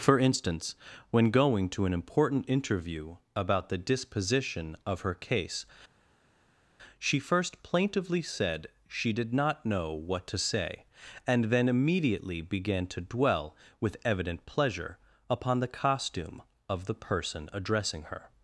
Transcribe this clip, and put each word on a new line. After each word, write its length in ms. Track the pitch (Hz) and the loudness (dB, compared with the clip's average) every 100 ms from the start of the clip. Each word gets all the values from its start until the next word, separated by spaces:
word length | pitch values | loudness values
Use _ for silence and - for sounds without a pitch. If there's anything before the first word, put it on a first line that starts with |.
For 160 | - 135 | 6 6
instance, 580 | 131 123 - 82 - - - - - | 6 4 -2 -4 -6 -12 -18 -20 0
when 180 | 117 113 | 4 6
going 400 | 123 143 107 92 | 6 4 2 0
to 160 | - | 0
an 80 | 95 | 0
important 560 | 90 - - 147 135 - | 0 0 2 2 0 0
interview 680 | 131 - 98 85 80 78 85 _ | 0 2 -2 -2 -8 -8 -14 _
about 340 | - 95 98 - | -4 2 0 0
the 80 | 92 | -4
disposition 960 | 92 131 - 107 95 131 127 90 80 80 | 0 -2 0 -4 0 0 0 -6 -8 -8
of 180 | - 92 | -6 -2
her 120 | 98 | -4
case, 540 | 87 - 117 78 - - - - _ _ _ _ _ _ _ _ _ - _ | -6 -2 -2 -2 -8 -12 -20 -20 _ _ _ _ _ _ _ _ _ -20 _
she 200 | - 143 | 0 0
first 420 | - 180 180 - | 2 0 0 -8
plaintively 580 | - 175 202 196 165 175 | -2 0 2 0 -2 -4
said 460 | 147 - 95 80 - _ _ | -4 -2 0 -2 -8 _ _
she 240 | - 120 | -2 0
did 220 | 107 113 | 0 0
not 320 | 127 147 151 | 0 0 0
know 260 | 113 98 80 | 0 0 0
what 340 | 78 82 90 - | -4 -2 -4 -2
to 100 | 98 | -4
say, 460 | - 110 85 - _ - - - - | -2 -2 -2 -6 _ -20 -20 -8 0
and 240 | 123 113 | 2 4
then 160 | 123 123 | 4 4
immediately 760 | 123 143 185 147 98 95 85 | 4 4 2 2 0 -4 -8
began 460 | 82 98 98 95 90 | -2 -2 0 0 -2
to 140 | - | -6
dwell 560 | 87 117 135 87 76 - - _ | -6 0 2 2 -2 -14 -20 _
with 160 | 110 - | -4 0
evident 400 | 120 98 87 85 | -2 0 -2 -6
pleasure 520 | - - 139 90 80 - _ _ _ | -6 0 0 -2 -10 -12 _ _ _
upon 300 | 123 127 127 | -2 0 0
the 160 | 123 | -2
costume 640 | - 139 131 - 95 78 - - _ - | 0 0 0 -4 -6 -8 -12 -20 _ -6
of 160 | 92 | -4
the 100 | 92 | -4
person 540 | 113 - 92 - 82 78 | -8 -2 -2 -2 -8 -8
addressing 520 | 101 95 107 101 82 | -8 -2 0 0 -8
her. 260 | 76 - - _ | -10 -12 -14 _